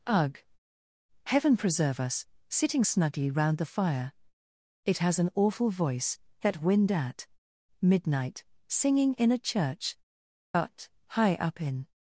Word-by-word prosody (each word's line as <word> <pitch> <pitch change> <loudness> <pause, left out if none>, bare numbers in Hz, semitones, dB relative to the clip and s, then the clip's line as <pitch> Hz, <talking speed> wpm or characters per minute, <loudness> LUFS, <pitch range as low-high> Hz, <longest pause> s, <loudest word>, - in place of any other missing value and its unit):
Ugh! 160 - +2 0.9
Heaven 280 -2 +4
preserve 155 - +1
us, 125 -1 -2 0.2
sitting 305 -5 +2
snugly 155 -9 +1
round 155 +2 +1
the 170 - -2
fire! 145 -8 -2 0.7
It 190 -3 +1
has 175 0 +2
an 175 0 +2
awful 215 +3 +2
voice, 150 -10 -1 0.2
that 185 -7 -1
wind 200 +2 +4
at 145 -10 -3 0.5
Midnight, 160 -9 +1 0.3
singing 275 -1 +3
in 235 -2 +3
a 250 - +3
church! 200 - -2 0.6
But, - - -2 0.2
high 215 -6 +3
up 165 +1 -4
in 135 -4 -5
175 Hz, 130 wpm, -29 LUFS, 145-215 Hz, 0.9 s, Heaven